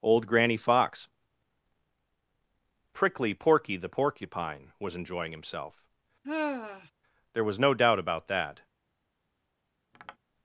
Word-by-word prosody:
Old 115 Hz, +1 st, +5 dB
Granny 115 Hz, +1 st, +4 dB
Fox. 120 Hz, +2 st, +2 dB, 1.8 s
Prickly 100 Hz, -, 0 dB
Porky 155 Hz, -11 st, +3 dB
the -, -, -9 dB
Porcupine -, -, -4 dB
was 90 Hz, -, -7 dB
enjoying 85 Hz, -2 st, -7 dB
himself. 80 Hz, -1 st, -12 dB, 1.4 s
There 115 Hz, -1 st, 0 dB
was 105 Hz, 0 st, -3 dB
no 140 Hz, +1 st, +6 dB
doubt 115 Hz, -4 st, +5 dB
about 90 Hz, -, -4 dB
that. -, -, -3 dB
110 Hz, 90 wpm, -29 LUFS, 90-120 Hz, 1.8 s, no